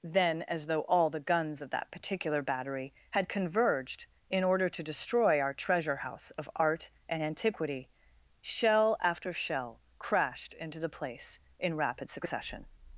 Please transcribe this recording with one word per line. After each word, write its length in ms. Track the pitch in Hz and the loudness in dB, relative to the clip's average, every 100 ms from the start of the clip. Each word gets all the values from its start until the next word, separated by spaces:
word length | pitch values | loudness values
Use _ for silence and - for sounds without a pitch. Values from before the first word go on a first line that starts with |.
Then, 380 | 170 180 175 165 - | 2 4 4 2 -2
as 180 | 165 | -4
though 160 | 151 160 | 0 -2
all 300 | - 180 160 | 4 4 4
the 80 | 151 | 0
guns 420 | 143 170 156 147 | 2 2 2 -6
of 80 | 147 | -4
that 220 | - - | -6 -6
particular 500 | - - 190 160 147 | -10 -6 -4 0 0
battery 500 | 139 131 131 135 131 _ _ | 0 -2 -2 -6 -8 _ _
had 180 | 202 190 | -2 0
converged 800 | 202 175 190 233 139 131 - - _ _ | -2 0 2 2 2 -2 -10 -12 _ _
in 120 | 190 | 0
order 240 | 185 185 185 | 2 2 2
to 140 | - | -2
destroy 580 | 156 151 - 240 214 151 | -6 -2 0 4 6 4
our 140 | 139 | 2
treasure 440 | 139 - 180 151 139 | -2 2 2 2 -4
house 340 | 127 - - | -6 -6 -6
of 180 | - 143 | -6 -8
art 340 | - 156 165 - _ - | 2 2 2 -6 _ -6
and 140 | 165 | -2
antiquity, 680 | 156 156 220 214 151 135 - _ _ _ _ _ | -2 0 -2 0 -4 -4 -10 _ _ _ _ _
shell 560 | - - 226 214 220 220 | 0 4 6 6 6 4
after 320 | 175 170 185 | 0 0 -6
shell 480 | 170 - 147 120 113 _ _ | -4 -2 -2 -4 -10 _ _
crashed 560 | - 196 143 135 - | 0 2 2 -2 -10
into 240 | - 165 160 | -8 -10 -4
the 100 | 160 | -6
place 500 | - 139 120 - - _ _ | -4 -8 -6 -6 -6 _ _
in 160 | 175 | -4
rapid 340 | 156 139 123 127 | 0 -2 -2 -8
succession. 580 | - 170 117 - - - - - | -4 -4 -4 -6 -8 -14 -20 -20